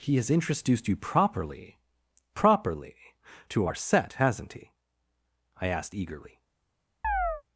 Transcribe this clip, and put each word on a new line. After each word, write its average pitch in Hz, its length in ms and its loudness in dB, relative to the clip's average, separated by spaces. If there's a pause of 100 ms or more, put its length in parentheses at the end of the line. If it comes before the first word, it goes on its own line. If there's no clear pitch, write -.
"He 143 120 2
has 123 160 0
introduced 143 560 2
you 101 80 2
properly 90 800 -2 (560)
properly 190 640 2 (540)
to 98 180 2
our 78 80 -2
set, - 480 0
hasn't 131 300 0
he?" - 180 -18 (880)
I 92 60 -4
asked 90 300 -4
eagerly. 78 440 -10 (1160)